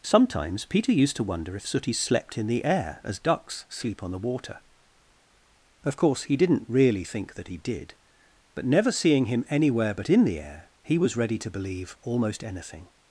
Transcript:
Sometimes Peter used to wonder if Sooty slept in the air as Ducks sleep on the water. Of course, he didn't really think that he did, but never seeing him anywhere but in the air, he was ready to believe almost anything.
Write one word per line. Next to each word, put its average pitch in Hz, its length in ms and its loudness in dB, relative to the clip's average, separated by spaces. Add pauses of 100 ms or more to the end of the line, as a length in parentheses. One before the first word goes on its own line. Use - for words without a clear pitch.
Sometimes 98 600 4
Peter 220 260 2
used 143 260 4
to 117 60 -2
wonder 90 320 -4
if 104 100 -10
Sooty - 280 -2
slept - 440 0
in 110 100 -2
the 117 180 0
air 131 380 0
as 101 160 -6
Ducks - 500 -4
sleep - 320 -8
on 90 100 -6
the 92 80 -6
water. 123 400 -6 (1200)
Of 143 120 -2
course, 143 280 2
he 143 140 0
didn't 170 300 2
really 117 360 4
think - 320 -8
that 92 120 -14
he 87 100 -10
did, 85 360 -8 (640)
but - 100 -8
never 190 260 4
seeing 139 340 2
him 120 240 -2
anywhere 123 440 2
but 101 160 -6
in 220 140 6
the 95 160 0
air, 73 320 -16 (120)
he 156 140 0
was 143 200 0
ready 113 220 -2
to 107 120 -10
believe 95 500 -8
almost 117 420 -2
anything. 92 460 -12 (200)